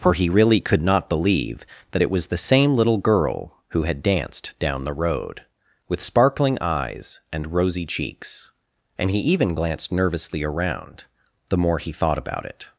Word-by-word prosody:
For 90 - +5
he 90 0 0
really 110 +3 +5
could 80 - +1
not 95 +2 +1
believe 85 +1 0 0.3
that - - 0
it - - +2
was 90 -3 0
the 90 - -3
same 135 +9 +7
little 115 -2 +3
girl 105 +1 0
who 80 -2 0
had 75 -4 -4
danced 95 -7 -1
down 65 -1 -3
the 75 - -4
road, 85 +3 -4 0.5
with 90 0 -3
sparkling 130 +7 +3
eyes 75 -7 -3
and 80 +1 -6
rosy 90 -1 0
cheeks, - - -4 0.5
and 95 +1 -1
he 105 - 0
even 150 - +1
glanced 80 +1 -2
nervously 85 -4 +1
around, 85 +3 -5 0.5
the 95 - +1
more 85 -2 +1
he - - -8
thought - - -1
about - - -7
it. - - -14
90 Hz, 175 wpm, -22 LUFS, 80-100 Hz, 0.5 s, same